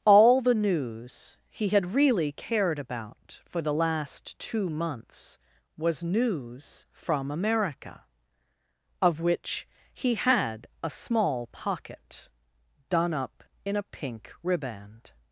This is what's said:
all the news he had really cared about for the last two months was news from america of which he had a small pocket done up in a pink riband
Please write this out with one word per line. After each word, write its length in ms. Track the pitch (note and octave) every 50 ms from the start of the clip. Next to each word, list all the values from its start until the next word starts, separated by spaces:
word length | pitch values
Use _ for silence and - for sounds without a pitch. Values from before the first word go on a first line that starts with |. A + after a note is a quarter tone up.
| _
all 360 | G#3+ G3+ G#3 A3 A#3+ B3+ C4
the 140 | A3+ B3+ A#3+
news 800 | G#3+ G#3 G3+ F3+ D#3 C3 A#2 A2 A2+ A#2 B2 - - - - - _ _
he 220 | _ - - G#3+ F#3+
had 240 | G3+ G3+ F3+ F3 G3
really 380 | C4+ D4 C#4 A#3+ F#3+ D#3 D3
cared 480 | D3 - - - A#3 G#3+ G3+ F3 D#3 C#3+
about 640 | C3 - B2+ A#2 A2 G#2+ - _ _ - - - _
for 160 | - - F3
the 120 | D3 D3+
last 680 | D3 D#3 E3 E3 D#3+ D#3 D3 - - - _ - -
two 320 | _ - - - A3 G3+ F3
months 680 | D#3 D3+ E3 E3 C3+ A#2 - _ - - - - - _ _ _ _ _ _ _ _
was 280 | - D#3 E3+ D#3+ - E3+
news 840 | E3+ F3+ A3 B3+ A#3+ F#3+ D3 B2 A#2 A#2+ C3+ - - - - - _
from 400 | _ - - - D#3 C#3 C3+ C#3
america 720 | D3 E3 F#3+ G#3+ A3+ A3+ G#3 E3 C3+ _ - - - - _ _ _ _ _ _ _ _ _ _ _ _ _ _ _ _ _ _ _ _
of 180 | G3 F3 D#3+ D3+
which 480 | E3 F3 F3 - - - - - - _ _ _ _ _
he 220 | _ - - B3 A#3
had 540 | - - B3+ B3+ G#3+ C#3+ A#2 A2 A2+ - - _ _ -
a 60 | -
small 580 | - - - - A#3 A3+ G3+ D#3 C3+ B2 A#2+
pocket 800 | - - - - G#3 F3+ - _ - - _ _ _ - - - _ _ _ _ _ _ _ _ _ _ _ _ _
done 220 | F3+ E3 E3+ F3
up 300 | E3 C#3 C3 - _ _ - _ _ _ _
in 100 | G3+ G3+
a 60 | G#3
pink 500 | G3 _ - - - C3 A#2 A2 - - - - -
riband 680 | F3 F#3 D#3 C#3 B2+ A2 G2 G2+ G2+ A2 A2+ _ - - _ _ _